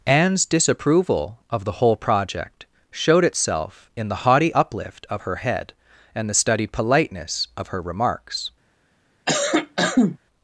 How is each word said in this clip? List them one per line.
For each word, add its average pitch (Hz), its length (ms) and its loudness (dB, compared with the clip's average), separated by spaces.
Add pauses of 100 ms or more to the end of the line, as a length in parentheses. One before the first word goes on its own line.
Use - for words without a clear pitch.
Anne's 180 380 2
disapproval 143 920 0 (140)
of 110 120 -4
the 98 100 -4
whole 117 220 2
project 101 680 -4 (240)
showed 170 340 2
itself - 720 -4
in 110 100 -6
the - 160 -4
haughty 147 320 4
uplift - 560 -2
of 104 140 -6
her 92 160 -4
head 101 360 -4 (420)
and 110 140 -4
the 104 60 -4
studied 110 380 0
politeness 117 760 -2 (100)
of 95 120 -8
her 95 120 -6
remarks. 87 720 -4 (1900)